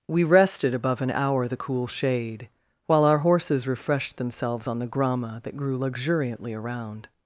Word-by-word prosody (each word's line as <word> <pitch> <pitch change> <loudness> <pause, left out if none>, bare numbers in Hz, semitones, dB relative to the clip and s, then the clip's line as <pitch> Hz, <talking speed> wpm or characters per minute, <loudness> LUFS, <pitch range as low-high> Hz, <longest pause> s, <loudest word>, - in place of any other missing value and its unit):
We 170 +2 +2
rested 180 -6 +5
above 130 0 -1
an 130 -1 -1
hour 135 -1 0
the 130 +1 -5
cool 125 -1 -4
shade, 120 -3 -3 0.4
while 155 -2 +5
our 150 0 +6
horses 160 -5 +2
refreshed 135 +2 -2
themselves 120 -2 -4
on 115 0 -3
the 120 - -4
"grama" 125 -3 -2
that - - -10
grew 135 -2 -3
luxuriantly 130 -3 -2
around. 110 -1 -8
130 Hz, 165 wpm, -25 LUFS, 120-140 Hz, 0.4 s, our